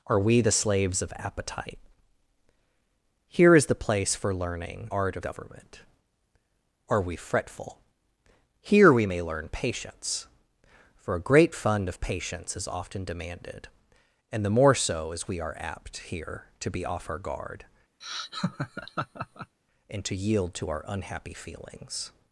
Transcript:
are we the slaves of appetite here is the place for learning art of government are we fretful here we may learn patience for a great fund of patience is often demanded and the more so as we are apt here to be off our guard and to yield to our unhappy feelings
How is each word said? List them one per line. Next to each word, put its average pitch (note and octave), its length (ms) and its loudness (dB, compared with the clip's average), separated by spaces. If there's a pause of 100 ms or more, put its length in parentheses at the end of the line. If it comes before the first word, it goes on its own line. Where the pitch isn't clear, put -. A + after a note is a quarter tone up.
are A2 120 4
we A2+ 220 6
the A2 100 4
slaves G2 500 2
of F2+ 140 -6
appetite - 640 -10 (1500)
here E3+ 280 8
is C#3+ 120 8
the A#2+ 80 2
place G2+ 400 0
for G2+ 180 -4
learning F2+ 560 -8
art G2 280 -2
of F2+ 100 -8
government - 600 -12 (1080)
are G#2+ 120 2
we F2 140 -4
fretful - 640 -6 (840)
here G3+ 300 10
we A#2 160 6
may F2+ 160 -2
learn D#2+ 280 -6
patience - 760 -6 (720)
for - 180 -4
a E2+ 80 -4
great D#3+ 320 6
fund G#2 340 0
of E2+ 120 -8
patience F2 560 -6
is F#2 100 -8
often F2+ 380 -8
demanded E2+ 640 -10 (640)
and G#2+ 120 -2
the G2+ 60 2
more B2+ 240 8
so D#2+ 380 -2
as E2+ 160 -10
we F#2 100 -4
are D#2+ 200 -6
apt - 400 -12
here - 480 -10 (120)
to - 100 -8
be F#2 160 -6
off F2 240 -6
our D#2 120 -8
guard - 460 -10 (2250)
and G2+ 160 -8
to G2+ 100 -2
yield F#2+ 380 0
to E2+ 160 -6
our D2+ 180 -4
unhappy F#2 460 -8
feelings - 800 -12 (200)